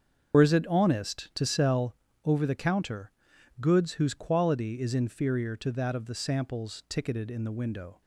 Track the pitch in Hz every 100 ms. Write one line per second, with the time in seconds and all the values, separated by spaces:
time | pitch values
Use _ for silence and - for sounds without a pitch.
0 | _ _ _ 147 147 165 165 175 196 113
1 | 101 - - - 135 - 139 127 123 -
2 | _ _ 156 151 147 131 170 196 - 107
3 | 98 _ _ _ _ - 135 180 170 -
4 | 147 - - 165 175 135 110 120 123 131
5 | 120 - 139 127 117 110 135 123 127 123
6 | 113 117 - 135 127 120 110 - _ -
7 | - 113 110 120 110 110 120 101 90 -